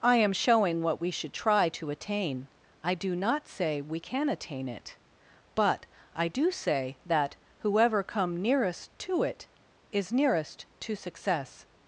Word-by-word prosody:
I 245 +1 +7
am 210 -4 +5
showing 195 -5 +4
what 165 -2 +1
we 175 +2 -1
should 155 -4 -5
try 210 -6 +4
to 160 -1 -7
attain, 150 -4 -3 0.4
I 180 +2 +1
do 185 +1 -2
not 235 +12 0
say 155 -6 -2
we 155 +3 -5
can 265 - -1
attain 135 - -4
it, 120 -5 -11 0.6
but - - +3 0.3
I 170 0 +1
do 295 - +2
say 135 - -1
that 155 -5 +2 0.2
whoever 215 0 +4
come 185 -4 -1
nearest 205 -2 0
to 370 -1 0
it - - -4 0.4
is 200 0 -1
nearest 250 - +2 0.2
to 220 - -3
success. 180 -6 -4
180 Hz, 155 wpm, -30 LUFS, 160-220 Hz, 0.6 s, I